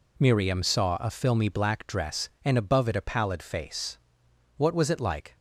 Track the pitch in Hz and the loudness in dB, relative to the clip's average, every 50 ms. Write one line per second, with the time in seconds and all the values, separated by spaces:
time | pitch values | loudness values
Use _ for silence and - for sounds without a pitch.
0 | _ _ _ - 143 127 117 104 95 95 92 90 87 - - 120 101 90 87 - | _ _ _ 4 4 6 6 4 2 2 0 0 0 0 0 2 2 0 0 0
1 | - 113 - - - 131 120 113 110 104 - 104 104 104 107 - - - - 98 | -2 -6 -6 -2 0 0 2 2 2 0 0 0 0 0 -2 -4 -8 -6 -4 -4
2 | 78 76 - - - - _ _ - 143 131 123 107 90 139 135 123 113 104 101 | -4 -4 -6 -8 -8 -10 _ _ -2 0 0 0 2 2 2 2 2 2 -2 -2
3 | - - - 123 107 98 92 85 - - - 87 78 76 - - - - - _ | -4 -2 -2 -2 -2 -2 -4 -6 -8 -8 -8 -8 -8 -8 -10 -10 -10 -10 -12 _
4 | _ _ _ _ _ _ _ _ _ _ _ - 139 165 170 170 156 139 170 147 | _ _ _ _ _ _ _ _ _ _ _ -2 -2 0 2 2 0 0 0 0
5 | 127 98 78 76 _ - - _ | 0 -2 -2 -4 _ -16 -20 _